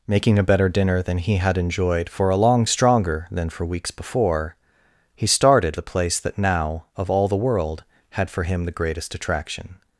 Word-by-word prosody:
Making 105 +1 +3
a - - +4
better 95 0 +4
dinner 95 -1 +1
than 90 0 -3
he 100 +4 0
had 95 0 0
enjoyed 85 -1 -1
for 95 -1 -1
a 95 - +2
long 115 +3 +4
stronger 100 -10 +2
than 85 -2 -5
for 85 - -7
weeks 85 0 -5
before, 80 +1 -2 0.6
he - - -4
started 120 - +5
the - - -7
place 90 -2 -1
that - - -7
now, 80 -5 -1
of 100 -2 -6
all 100 +1 +2
the 100 - -1
world, 95 -9 -2 0.3
had - - -3
for 95 - -4
him 90 0 -3
the 85 - -5
greatest 80 -1 -5
attraction. 90 - -6
90 Hz, 190 wpm, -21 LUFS, 85-100 Hz, 0.6 s, started